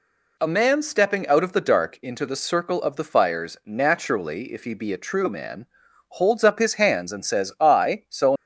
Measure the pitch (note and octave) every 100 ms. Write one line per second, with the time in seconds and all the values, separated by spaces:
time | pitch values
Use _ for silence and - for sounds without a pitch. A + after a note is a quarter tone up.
0 | _ _ _ _ D#3+ F3+ B3 D4 D4 -
1 | G3+ G3+ - D#3 F3+ G3 C#3 G2+ D#2+ -
2 | C3 A#2+ C3 C3+ - F3 F3 F3+ D3 C#3
3 | - A#2+ F#2 E2+ E2+ - - A2 C#3+ E3+
4 | - A2+ D#2+ E2 B2+ A2+ B2 G#2+ G#2+ F#2
5 | - F#3+ F3 F2 A#1 D#2 A#2+ _ _ _
6 | _ - F#3 A#3 G#3+ G3+ A3+ - G#3 G2
7 | F2+ G2+ - G#2+ F#2+ - D#3 A2+ G#2 G#3+
8 | _ - C3+ C#3